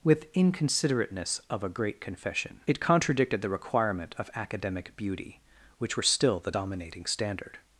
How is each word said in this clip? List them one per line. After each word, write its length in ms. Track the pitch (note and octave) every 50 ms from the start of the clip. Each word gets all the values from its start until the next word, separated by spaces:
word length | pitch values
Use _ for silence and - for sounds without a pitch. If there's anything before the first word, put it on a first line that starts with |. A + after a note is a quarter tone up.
| -
With 300 | D#3+ D3+ D#3 - - -
inconsiderateness 1080 | F#3 F#3 F#3 F3+ - D3+ C3+ - - - C#3+ C3 A#2+ G#2+ - G2 F#2 E2+ - - - - _
of 140 | A#2+ G2+ G2+
a 60 | F#2+
great 320 | F2 - A2 G#2+ - _
confession 600 | - - F#2 - - G2 - - - - - - -
it 140 | - A#2+ -
contradicted 640 | - - E3+ E3+ - - C#3 B2+ C3 - - G2
the 80 | G#2+ G2+
requirement 680 | G2 F#2+ - - - A#2 A2+ G#2+ F#2+ F2+ E2 - -
of 140 | - G#2+ - -
academic 640 | A2+ G#2+ - - G2+ G#2 G2 F#2 F2+ F2 - -
beauty 460 | - G#2+ G2 F#2+ F2 - - - _ _ _ - - - - _
which 220 | _ A#2+ A2+ -
were 60 | -
still 360 | G#2 - - - - C3 G#2 E2+
the 140 | - G2
dominating 560 | F2 G2 F#2+ G2 G2 F#2 E2+ E2 - F2 E2+
standard. 520 | - - - G#2+ G#2 G2+ F2+ - - - - _ _ _